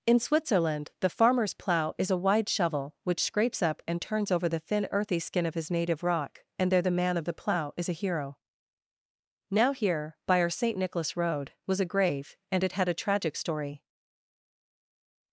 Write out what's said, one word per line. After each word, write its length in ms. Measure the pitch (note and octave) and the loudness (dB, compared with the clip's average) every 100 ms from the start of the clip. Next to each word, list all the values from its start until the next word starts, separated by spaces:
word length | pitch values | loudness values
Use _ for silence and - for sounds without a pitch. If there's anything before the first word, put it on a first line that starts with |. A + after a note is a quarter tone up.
| - | 4
In 100 | A#3+ | 2
Switzerland 720 | - D#4 D#4 G3 E3 D3+ D3+ _ | 4 0 2 2 2 -2 -8 _
the 120 | F3+ | -2
farmer's 420 | - A#3 B3+ G#3 | 4 4 4 -2
plow 400 | - - E3+ D#3 - | -4 -2 0 0 -2
is 120 | F#3 | 0
a 80 | F3+ | 2
wide 320 | F#3+ G#3+ G#3+ | 2 2 0
shovel, 460 | - E3+ D3 C#3+ _ | 0 0 0 -6 _
which 200 | F3 F3 | -4 -2
scrapes 380 | - G#3 A#3+ - | 0 0 0 2
up 220 | E3+ - - | -2 -2 -4
and 140 | E3+ | -4
turns 300 | - G#3+ G#3 | -2 -2 0
over 180 | F3 E3+ | 0 2
the 100 | D#3+ | -2
thin 280 | _ G#3 G#3 | _ -2 0
earthy 280 | G3+ G#3 E3+ | -2 0 -2
skin 260 | - F3+ | 0 0
of 80 | E3+ | 0
his 160 | E3 D#3 | -2 -2
native 320 | F3 E3+ D#3 | 0 0 0
rock 420 | F3 E3+ C#3 - _ - | 0 -2 -4 -12 _ -2
and 140 | F#3 | 2
there 100 | F3+ | 4
the 100 | F3+ | 2
man 260 | F3+ F3+ F3 | 2 0 0
of 80 | |
the 80 | D#3 | -2
plow 400 | - - F3+ D3 - | -4 -2 -2 -2 -4
is 120 | E3+ | -4
a 100 | E3 | -2
hero. 380 | F#3+ E3 C#3 C#3 _ _ _ _ _ _ _ _ _ _ _ | -2 -2 -4 -10 _ _ _ _ _ _ _ _ _ _ _
Now 220 | G3 B3 | 2 2
here, 440 | C4+ G3+ D#3+ D3+ - | 2 0 0 -4 -8
by 140 | - F3+ | 0 2
our 80 | E3+ | 2
Saint 280 | - A#3 F#3 | 0 -2 0
Nicholas 400 | F#3 E3+ D#3+ - | -2 -2 -4 -2
road, 340 | E3+ D3 C3+ _ - | -2 -2 -6 _ -4
was 120 | F#3+ | -2
a 60 | |
grave, 520 | F3+ G3 F#3 C#3+ C#3+ - _ | 0 0 0 0 -8 -20 _
and 120 | F#3 | -2
it 100 | F#3 | 0
had 160 | - F3+ | 0 0
a 60 | |
tragic 400 | E3 - G3+ E3 | 0 0 0 -2
story. 480 | - - D#3 C#3+ C#3+ _ _ _ _ _ _ _ _ _ _ _ _ _ _ _ | -4 -4 -4 -4 -10 _ _ _ _ _ _ _ _ _ _ _ _ _ _ _